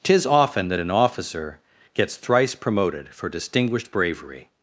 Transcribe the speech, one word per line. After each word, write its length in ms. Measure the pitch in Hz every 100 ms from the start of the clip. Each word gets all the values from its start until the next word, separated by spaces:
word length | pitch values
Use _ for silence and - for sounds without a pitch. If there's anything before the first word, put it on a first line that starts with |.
'Tis 220 | - 185
often 420 | 135 147 139 107 90
that 100 | 90
an 140 | 87
officer 680 | 98 123 - - 82 76 76 _ _ _
gets 220 | - 101 -
thrice 380 | - 123 131
promoted 540 | - 113 104 92 76 71
for 160 | - -
distinguished 640 | 82 - 127 123 117 -
bravery. 580 | 101 87 80 69 67 - _